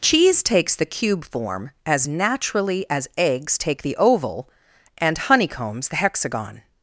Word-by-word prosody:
Cheese 345 +3 +6
takes 185 -8 +2
the 160 - -1
cube 195 +2 -2
form 110 -3 -7
as 145 -3 +2
naturally 195 - -1
as 140 -3 -2
eggs 145 -5 +1
take 150 -4 -3
the 140 -2 -5
oval 250 0 +2 0.5
and 160 -1 +1
honeycombs 140 - +1
the - - -5
hexagon. 115 - -2
160 Hz, 140 wpm, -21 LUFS, 130-200 Hz, 0.5 s, Cheese